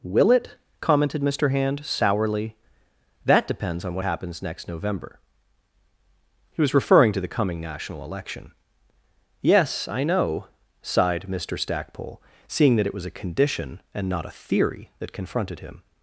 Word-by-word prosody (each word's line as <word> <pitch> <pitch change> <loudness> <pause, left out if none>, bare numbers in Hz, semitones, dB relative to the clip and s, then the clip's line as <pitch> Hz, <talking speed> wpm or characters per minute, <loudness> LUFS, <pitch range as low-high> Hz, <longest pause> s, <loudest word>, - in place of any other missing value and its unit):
"Will 105 - +5
it?" 250 -1 +3 0.2
commented 150 -2 +2
Mister 140 0 +1
Hand, 135 +2 0
sourly. 105 -3 0 0.7
"That - - +6
depends 85 +2 -4
on 90 - -4
what 95 +2 -4
happens 90 -3 -4
next 90 -3 -8
November." 95 +3 -5 1.3
(He 160 - -1
was 140 - +2
referring 130 -4 +7
to 95 - -1
the 90 - -4
coming 90 -8 -3
national 80 -2 -8
election.) - - -9 0.9
"Yes, - - +4
I 130 +6 -2
know," 155 - 0 0.4
sighed 90 +2 +1
Mister 90 -2 -4
Stackpole, - - -6 0.2
seeing 135 -6 +5
that 105 -2 +2
it 100 - -3
was 95 -2 -7
a 85 - -10
condition, 90 - -1
and 95 -2 -4
not 85 -3 -3
a - - -12
theory, - - -2
that - - -8
confronted - - -5
him. - - -14
105 Hz, 150 wpm, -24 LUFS, 90-140 Hz, 1.3 s, referring